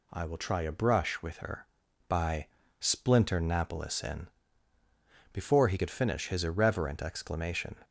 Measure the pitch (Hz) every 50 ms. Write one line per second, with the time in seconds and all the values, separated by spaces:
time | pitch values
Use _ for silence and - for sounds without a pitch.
0 | _ _ - 85 85 80 82 78 - - 104 87 80 80 78 - 110 117 117 98
1 | - - - - - 85 - - - - - - - _ _ _ _ _ _ _
2 | _ _ 92 87 82 80 80 76 - _ _ _ _ _ _ _ - - - -
3 | _ 123 123 120 107 - 95 87 82 82 85 85 82 - 85 80 76 76 - -
4 | - - 76 73 78 - _ _ _ _ _ _ _ _ _ _ _ _ _ _
5 | _ _ _ - _ _ - 98 - - 147 143 131 104 98 90 92 82 - -
6 | 131 110 69 71 - - 92 87 87 82 85 98 110 113 98 95 78 69 73 -
7 | 76 80 - - - - 82 80 82 85 85 - - - - - - _